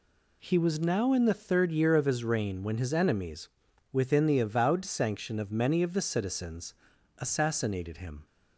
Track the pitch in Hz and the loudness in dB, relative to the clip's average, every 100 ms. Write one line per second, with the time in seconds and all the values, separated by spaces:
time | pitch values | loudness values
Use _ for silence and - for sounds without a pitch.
0 | _ _ _ _ - 180 165 156 170 185 | _ _ _ _ 0 2 2 0 0 0
1 | 247 262 233 202 - 180 180 156 160 160 | 2 2 2 0 0 2 2 2 4 4
2 | 139 123 117 113 104 92 101 113 127 160 | 4 0 0 0 0 -4 -4 -2 -2 0
3 | 185 107 87 76 - _ _ _ _ 135 | 2 0 -4 -10 -16 _ _ _ _ -2
4 | 131 147 156 139 107 117 123 180 - - | 2 4 4 2 2 2 2 2 -2 -2
5 | 117 101 - 107 101 110 123 165 175 190 | -2 -2 -4 -6 -4 0 2 2 0 -2
6 | - 123 98 - 85 82 - _ _ _ | -2 -2 -4 -6 -8 -10 -14 _ _ _
7 | _ _ 127 - 156 147 117 95 85 76 | _ _ -6 -2 -2 -2 -4 -4 -8 -10
8 | 87 73 - _ _ | -12 -12 -16 _ _